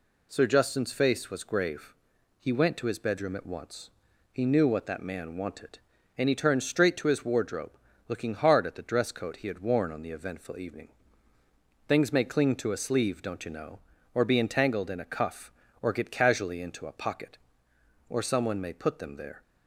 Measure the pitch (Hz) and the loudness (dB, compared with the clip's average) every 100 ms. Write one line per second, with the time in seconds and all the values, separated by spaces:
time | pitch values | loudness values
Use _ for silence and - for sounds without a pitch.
0 | _ _ _ - 123 139 131 135 117 - | _ _ _ 2 6 6 4 -2 -6 2
1 | 135 113 - 95 - 107 87 73 - _ | 2 2 -4 -12 -4 -2 -2 -4 -14 _
2 | _ _ _ _ 135 123 165 - 120 101 | _ _ _ _ -4 0 0 0 -4 -2
3 | 110 98 98 98 90 87 - - - _ | -4 -4 -4 -8 -8 -10 -10 -18 -20 _
4 | _ _ _ - 127 147 147 107 - 92 | _ _ _ -4 2 4 4 2 -2 -8
5 | 92 95 80 87 98 - - - _ _ | -6 -8 -8 -6 -8 -8 -20 -20 _ _
6 | _ - 131 135 151 131 - - 180 180 | _ -2 0 2 2 2 0 4 4 4
7 | 151 135 120 120 98 82 76 _ _ _ | 0 0 2 0 0 -6 -10 _ _ _
8 | - 120 117 101 156 139 87 - - 117 | -8 -6 -4 2 6 6 4 -8 -2 0
9 | 113 - 87 80 104 90 101 123 87 78 | 0 -6 -10 -8 -8 -6 0 2 0 -6
10 | 82 80 92 85 - 90 90 76 78 _ | -10 -8 -8 -10 -12 -10 -10 -12 -20 _
11 | _ _ _ _ _ _ _ _ - 147 | _ _ _ _ _ _ _ _ 4 4
12 | 143 143 117 - 143 120 110 98 - 131 | 6 2 2 2 4 2 -2 -4 0 2
13 | 107 87 98 87 85 78 78 95 _ _ | 2 -2 -8 -8 -10 -12 -12 -16 _ _
14 | _ 123 113 127 113 - 135 110 92 90 | _ 0 4 4 4 2 2 0 -4 -6
15 | 85 - 113 - - _ _ _ 117 104 | -8 -2 -2 -2 -20 _ _ _ -2 -2
16 | 113 - 123 117 90 87 87 - 78 - | -6 2 4 4 -2 -6 -8 -10 -12 -6
17 | 110 - - - _ _ _ _ _ _ | -8 -8 -14 -18 _ _ _ _ _ _
18 | _ 117 - 131 117 101 90 80 - - | _ -4 0 0 0 -2 -6 -2 -4 -2
19 | 78 71 71 - _ _ | -12 -10 -12 -14 _ _